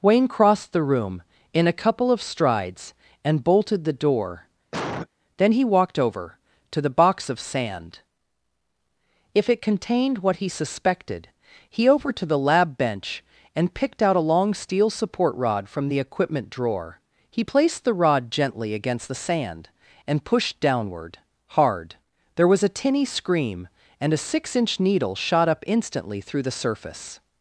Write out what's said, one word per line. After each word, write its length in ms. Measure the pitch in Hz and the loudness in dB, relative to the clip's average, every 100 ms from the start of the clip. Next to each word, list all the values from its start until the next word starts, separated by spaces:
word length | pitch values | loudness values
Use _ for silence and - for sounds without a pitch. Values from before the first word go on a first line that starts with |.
Wayne 240 | 196 233 254 | 6 4 2
crossed 460 | - 208 208 - | 4 4 4 0
the 80 | 170 | -2
room 400 | 143 131 101 92 _ _ _ | 2 0 0 -8 _ _ _
in 140 | 160 170 | 2 2
a 60 | |
couple 380 | 175 226 220 247 | 2 0 0 0
of 120 | 240 | 0
strides 720 | - - 147 110 90 92 - _ _ _ | -4 0 2 2 -4 -12 -20 _ _ _
and 200 | 147 156 | 0 0
bolted 400 | 143 196 208 202 | 4 2 2 -2
the 100 | 156 | -4
door. 540 | 139 151 123 92 87 _ _ _ - - - - _ _ - | -2 0 0 -4 -10 _ _ _ -8 -8 -8 -12 _ _ 0
Then 140 | 202 | 2
he 120 | 226 | 2
walked 360 | 254 190 185 - | 4 2 2 0
over 400 | 120 98 85 _ _ _ _ | -2 -2 -14 _ _ _ _
to 100 | - | -4
the 80 | 143 | -2
box 400 | 131 175 190 - | 4 4 4 -6
of 100 | 123 | -8
sand. 600 | - 139 117 92 82 - _ _ _ _ _ _ _ _ _ _ _ _ _ | -6 -6 -4 -8 -14 -20 _ _ _ _ _ _ _ _ _ _ _ _ _
If 160 | 208 214 | 0 2
it 100 | 233 | 0
contained 560 | - 202 - 240 262 240 | 0 -2 0 0 0 0
what 180 | 185 175 | -2 -2
he 120 | 190 | -6
suspected 800 | - 160 - 190 180 - 87 - _ _ - _ | -6 -8 -2 -2 -2 -6 -10 -12 _ _ -20 _
He 180 | - 240 | 0 4
over 240 | 285 285 | 4 0
to 140 | - | -6
the 140 | 160 147 | -2 0
lab 380 | 139 165 175 127 | 4 2 2 0
bench 460 | 123 101 - - _ _ _ | -2 -2 -10 -14 _ _ _
and 180 | 156 175 | -4 -2
picked 280 | - 269 - | -2 -6 0
out 140 | 202 | 2
a 120 | 185 156 | 2 4
long 280 | 165 202 | 2 2
steel 340 | 196 - 190 214 | -4 -4 0 0
support 460 | - 214 - 170 | 0 -6 0 0
rod 340 | - 120 104 98 | 0 0 -2 -4
from 200 | - 139 | -6 -2
the 100 | 139 | -2
equipment 500 | 131 - 180 151 107 | -4 -4 -2 -2 -6
drawer. 500 | - 120 98 82 - _ _ _ | -4 -2 -2 -6 -16 _ _ _
He 140 | - | -6
placed 420 | 226 269 320 - | 0 2 2 0
the 100 | 254 | -2
rod 380 | 190 165 139 120 | 2 4 2 0
gently 420 | 143 139 - 110 | -2 -2 -2 -6
against 360 | 107 123 120 - | -4 -4 -4 -6
the 160 | 135 | -8
sand, 460 | - 170 110 80 85 _ _ _ - | -4 -4 -4 -10 -16 _ _ _ -4
and 180 | 147 | -4
pushed 360 | - 240 - - | 0 0 0 0
downward, 580 | 147 127 101 87 82 - _ _ _ - | 0 0 -2 -8 -14 -18 _ _ _ 2
hard. 380 | 139 92 82 - _ _ _ - | 4 2 -10 -20 _ _ _ 2
There 120 | 175 | 4
was 160 | 196 | 4
a 100 | 202 | 2
tinny 300 | - 277 277 | 0 0 0
scream, 640 | 269 - - 175 123 90 90 _ _ _ | -2 -4 -2 -2 -2 -6 -12 _ _ _
and 120 | 147 | -2
a 120 | 156 | -2
six 320 | - 311 - 247 | 0 -4 -2 -2
inch 240 | 233 - | 0 0
needle 340 | 185 196 107 | 0 2 -2
shot 340 | 95 - 165 165 | -4 0 2 2
up 160 | 156 - | 0 0
instantly 540 | 226 - 135 85 101 | -2 -2 -8 -8 -10
through 220 | - 143 | -6 -4
the 160 | 131 - | -4 -4
surface. 640 | 127 107 - - - - _ _ | -4 -4 -10 -14 -18 -20 _ _